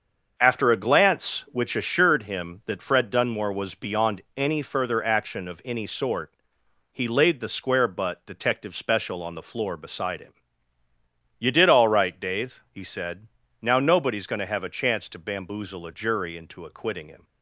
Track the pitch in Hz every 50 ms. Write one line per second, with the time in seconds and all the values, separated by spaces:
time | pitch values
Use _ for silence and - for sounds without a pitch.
0 | _ _ _ _ _ _ _ _ 123 127 123 - 139 120 117 98 101 117 143 165
1 | 202 196 170 - - - - - - - - 123 120 - - 113 98 - - -
2 | 185 175 156 127 107 107 98 92 87 85 87 95 _ - 104 90 - - 135 127
3 | 123 101 110 123 123 123 113 107 107 104 98 98 98 95 - _ - 104 104 107
4 | 113 110 104 90 _ _ _ 135 139 147 156 151 139 - - 135 127 113 117 113
5 | - 113 110 107 - - - 110 92 90 87 - - 131 120 117 104 95 - -
6 | 139 127 107 87 80 _ _ _ _ _ _ _ _ _ _ _ _ _ _ -
7 | 123 113 117 131 156 175 160 123 117 104 - - - 131 127 131 123 104 90 104
8 | 95 90 87 _ _ - 92 _ - 123 110 _ - 101 85 - - - - 95
9 | - - 95 87 85 85 85 - - - - 117 107 98 87 80 80 - - -
10 | 95 92 90 78 - - _ _ _ _ _ _ _ _ _ _ _ _ _ _
11 | _ _ _ _ _ _ _ _ 113 127 117 156 180 180 151 127 117 110 107 104
12 | 98 92 85 _ 101 92 95 101 120 127 - - _ _ _ 98 92 - - 101
13 | 87 87 87 95 107 - _ _ _ _ _ _ - 117 123 131 135 151 175 180
14 | 139 131 110 104 92 - 117 104 98 90 107 98 92 90 - - - 127 113 104
15 | - - - 90 80 104 101 98 92 82 104 107 104 92 98 87 85 82 82 -
16 | 107 113 113 104 92 85 82 82 82 78 - - 85 76 _ - - 113 101 90
17 | 76 76 - - _ _ _ _